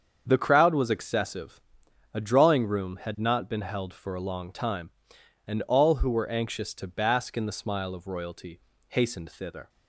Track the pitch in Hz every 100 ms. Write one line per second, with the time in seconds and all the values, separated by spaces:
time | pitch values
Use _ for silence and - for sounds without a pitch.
0 | _ _ - 131 - 147 170 156 117 107
1 | - 110 95 92 80 - _ - _ _
2 | _ 110 104 127 160 143 107 101 92 92
3 | 110 104 110 120 101 107 98 101 95 -
4 | 98 92 95 92 90 - 117 95 82 _
5 | _ - _ _ - 107 - 131 156 139
6 | 131 113 - 113 113 - 101 - 92 101
7 | 107 123 - 120 107 - 107 101 95 92
8 | 95 90 85 87 90 82 _ _ _ -
9 | 120 92 82 - 90 82 - _